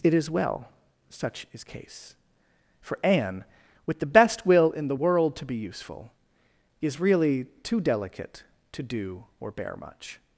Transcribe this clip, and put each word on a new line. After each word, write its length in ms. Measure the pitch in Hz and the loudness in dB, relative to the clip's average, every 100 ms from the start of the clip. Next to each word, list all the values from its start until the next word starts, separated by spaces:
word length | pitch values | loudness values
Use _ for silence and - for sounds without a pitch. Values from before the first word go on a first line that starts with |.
It 100 | 170 | 4
is 160 | 160 151 | 2 0
well 400 | 170 165 - 120 _ _ _ _ | -2 -2 -4 -10 _ _ _ _
such 380 | - 127 - - | -8 -8 -8 -18
is 120 | - | -18
case; 520 | - 120 - - - _ _ _ _ _ _ _ | -16 -18 -18 -20 -20 _ _ _ _ _ _ _
for 180 | - - | -10 -2
Anne, 400 | 185 185 98 92 - _ _ _ | 2 2 0 -8 -14 _ _ _
with 140 | - 156 | -8 -6
the 60 | |
best 400 | 147 139 226 - | 4 6 6 2
will 260 | 180 180 160 | 6 6 6
in 160 | 156 147 | 2 -4
the 80 | |
world 420 | 135 170 175 160 - | 0 2 2 2 -2
to 80 | |
be 100 | 131 | -8
useful, 580 | 120 101 - - - 113 _ _ _ _ _ _ _ | -6 -6 -10 -16 -16 -16 _ _ _ _ _ _ _
is 180 | 156 135 | -6 0
really 460 | 190 185 156 131 127 _ | 2 4 4 2 -4 _
too 180 | - 233 | -4 0
delicate 640 | 147 113 95 - - - - _ _ | 2 0 -2 -10 -14 -16 -20 _ _
to 120 | - | -12
do 420 | 127 117 95 90 - _ | -8 -6 -6 -10 -16 _
or 120 | 107 | -12
bear 240 | 104 92 90 | -10 -10 -10
much. 420 | 73 - - - _ | -16 -18 -20 -20 _